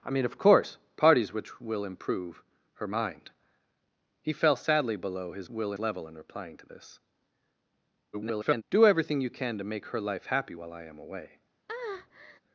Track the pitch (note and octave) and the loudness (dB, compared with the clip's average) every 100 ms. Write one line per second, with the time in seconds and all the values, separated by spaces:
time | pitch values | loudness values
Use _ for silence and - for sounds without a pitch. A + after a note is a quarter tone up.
0 | B2+ C3+ B2 - G3+ D#3 - - _ - | -4 -2 -2 4 8 8 6 -14 _ 4
1 | D#3 C#3+ G2 G#2 - - A#2 G#2+ G2+ F#2 | 6 6 2 -4 -8 -12 -6 -4 -4 -6
2 | - G#2+ F2+ - _ _ _ - G2+ G#2+ | -4 -4 -4 -12 _ _ _ -10 -4 -2
3 | G#2 D#2 - _ _ _ _ _ _ _ | -4 -8 -20 _ _ _ _ _ _ _
4 | _ _ - D3+ D#3+ C3+ - D#3 B2+ G#2 | _ _ -6 2 4 4 2 2 2 -2
5 | F#2+ F#2 F2+ F#2 F2 A2 G#2 G2 A2 F#2 | -4 -4 -6 -8 -8 -4 -4 -2 -4 -4
6 | D#2+ D#2+ - G2+ F2 D#2 - F2 - - | -10 -14 -12 -12 -12 -14 -18 -20 -20 -20
7 | _ _ _ _ _ _ _ _ _ _ | _ _ _ _ _ _ _ _ _ _
8 | _ G#2 A2+ G#2+ - A#2 - G#3 A3 E3 | _ -10 -4 -2 0 -2 2 6 8 6
9 | - D3 B2+ - B2 A2 G2 G#2+ - A#2 | 0 0 -2 -2 -4 -4 -4 -6 -4 -4
10 | G2+ F#2+ - C3+ - E2+ E2+ E2+ E2 D2+ | -2 -4 -2 -4 -2 -12 -12 -12 -14 -14
11 | D#2 F#2 D2+ _ _ _ - A#4 A#4 F#4+ | -12 -10 -12 _ _ _ -12 -10 -8 -10
12 | - - - - _ | -14 -20 -20 -20 _